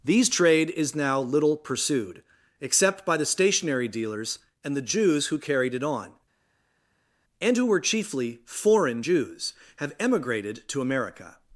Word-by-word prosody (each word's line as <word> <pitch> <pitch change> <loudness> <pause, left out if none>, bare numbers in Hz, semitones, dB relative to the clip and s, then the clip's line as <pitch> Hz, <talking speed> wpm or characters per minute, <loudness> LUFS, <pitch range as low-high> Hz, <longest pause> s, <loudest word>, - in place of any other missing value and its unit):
These 240 0 +5
trade 165 -6 +5
is 155 -4 -3
now 135 -2 0
little 150 +4 +2
pursued, 130 -7 -3 0.4
except 195 0 +3
by 165 -3 +2
the 150 - -1
stationary 175 -10 +2
dealers; 110 -1 -6 0.2
and 145 -1 -5
the 140 - -2
Jews 160 - +2
who 155 - -2
carried 130 -4 -1
it 125 - -5
on, 145 -3 -4 1.3
and 240 +6 +3
who 250 0 +2
were 200 -5 +3
chiefly 130 - -2
foreign 220 - +2
Jews, 335 0 -1 0.2
have 145 -1 -7
emigrated 120 - -2
to 140 - -3
America. 130 0 -5
150 Hz, 145 wpm, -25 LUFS, 130-195 Hz, 1.3 s, These